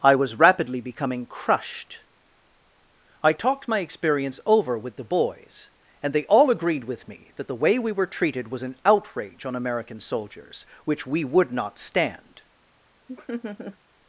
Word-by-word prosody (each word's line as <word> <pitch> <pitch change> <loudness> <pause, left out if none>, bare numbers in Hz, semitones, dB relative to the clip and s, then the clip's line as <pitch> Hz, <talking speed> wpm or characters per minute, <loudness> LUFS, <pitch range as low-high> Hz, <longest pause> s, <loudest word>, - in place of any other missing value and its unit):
I 135 0 +9
was 130 -5 -1
rapidly 160 -9 +6
becoming 125 0 -5
crushed. - - -2 1.2
I 155 0 +6
talked 260 - -1
my 220 -2 +1
experience 150 -6 -1
over 215 - +3
with 125 -1 -11
the - - -10
boys, - - -3 0.3
and 145 0 -3
they 150 -1 +1
all 250 +6 +7
agreed 165 - -1
with 125 -1 -9
me - - -19
that - - -10
the - - -4
way 215 - +3
we 230 -3 -2
were 195 -3 0
treated 130 -9 -2
was 130 -1 -6
an 130 0 -8
outrage 205 - +2
on 130 -1 -5
American 120 -2 -5
soldiers, 105 -1 -5 0.2
which 150 -3 -1
we 155 +3 -1
would 180 - +3
not 250 - -5
stand. - - +1
145 Hz, 155 wpm, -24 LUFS, 125-190 Hz, 1.2 s, I